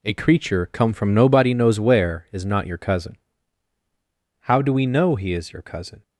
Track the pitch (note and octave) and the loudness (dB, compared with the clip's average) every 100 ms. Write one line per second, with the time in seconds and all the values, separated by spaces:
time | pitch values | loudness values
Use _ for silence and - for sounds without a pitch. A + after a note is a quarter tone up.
0 | G#2+ G#2 - E3 - F#2+ F2 - A#2 G#2+ | -6 -2 2 2 2 -4 -4 -2 -2 0
1 | G2+ G#2 C3 C3+ B2 B2 A#2 G#2+ A2 A#2+ | 0 4 4 4 2 2 2 2 2 2
2 | F2 E2 - G2 F#2+ G2+ F2+ E2+ - F#2 | 2 -4 -10 -10 -4 -4 -4 -8 -4 -4
3 | E2 - _ _ _ _ _ _ _ _ | -4 -18 _ _ _ _ _ _ _ _
4 | _ _ _ _ - B2+ C3+ C3+ C3 C3+ | _ _ _ _ 0 0 2 0 0 2
5 | F3+ B2 F#2+ F2 E2+ - - D#2+ - G#2 | 2 0 -2 -4 -6 -16 -12 -12 -12 -18
6 | _ | _